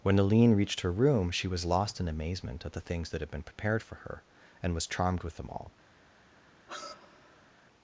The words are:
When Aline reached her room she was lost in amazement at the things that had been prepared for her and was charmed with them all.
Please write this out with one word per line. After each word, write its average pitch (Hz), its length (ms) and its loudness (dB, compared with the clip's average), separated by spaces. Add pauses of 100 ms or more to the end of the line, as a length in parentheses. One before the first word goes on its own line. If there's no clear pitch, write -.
When 98 140 4
Aline 110 380 6
reached 101 260 0
her 90 100 0
room 107 380 2
she 87 180 -4
was 90 160 -2
lost 87 360 2
in 90 80 -2
amazement 80 580 -6
at 80 80 -8
the - 80 -6
things 85 300 -6
that 78 100 -4
had 73 80 -8
been 71 140 -8
prepared 107 400 -4
for - 120 -16
her - 280 -14 (380)
and 90 120 0
was 82 140 -4
charmed 92 340 0
with 80 160 -10
them - 120 -12
all. - 220 -12 (2250)